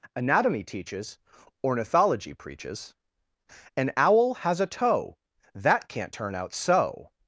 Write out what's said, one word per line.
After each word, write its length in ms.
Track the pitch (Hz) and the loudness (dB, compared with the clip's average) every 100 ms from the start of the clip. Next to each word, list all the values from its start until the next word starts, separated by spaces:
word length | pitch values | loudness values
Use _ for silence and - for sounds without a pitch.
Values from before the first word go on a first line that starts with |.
| - | -10
Anatomy 480 | - 127 170 247 127 | -4 2 2 2 -2
teaches, 560 | 92 104 87 98 107 - _ - - _ | -6 -10 -8 -8 -10 -16 _ -20 -20 _
Ornithology 720 | 135 120 110 170 196 120 76 | -2 -2 2 4 4 2 -4
preaches, 640 | 71 73 69 65 98 - _ _ _ _ _ _ - - - | -14 -14 -12 -10 -10 -14 _ _ _ _ _ _ -20 -8 -4
An 140 | 131 | -2
owl 380 | - 156 214 247 | 2 4 6 4
has 260 | 247 175 175 | 0 -2 0
a 60 | |
toe 500 | 190 - 240 143 - - _ _ _ | -2 0 0 0 -2 -14 _ _ _
That 360 | 98 117 226 - | -2 2 2 -2
can't 260 | 123 92 | -8 -8
turn 240 | - 104 95 | -6 -6 -4
out 180 | 92 | -6
so! 560 | - - 180 98 - - _ | -4 2 2 2 -4 -18 _